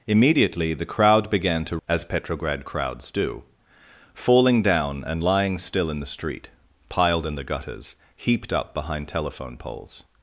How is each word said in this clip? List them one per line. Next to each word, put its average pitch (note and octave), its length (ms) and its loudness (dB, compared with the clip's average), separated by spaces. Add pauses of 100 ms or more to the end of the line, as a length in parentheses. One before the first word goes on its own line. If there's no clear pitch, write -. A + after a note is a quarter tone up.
Immediately G#2+ 640 4
the D#2+ 120 -4
crowd G#2+ 440 4
began F2 360 0
to E2+ 120 -4 (100)
as E2+ 180 0
Petrograd D#2 600 -4
crowds B1+ 440 -6
do, C#2+ 340 -2 (680)
falling B2 480 4
down D2+ 440 0
and E2 180 -2
lying F#2+ 340 2
still F2 320 -2
in D2+ 100 -4
the C#2+ 60 -6
street, - 440 -8 (380)
piled E2+ 380 2
in D2+ 100 -4
the C#2+ 80 -6
gutters, C2+ 520 -8 (200)
heaped - 380 -2
up D2+ 200 -2
behind D2+ 340 -4
telephone C#2 500 -6
poles. - 460 -12 (200)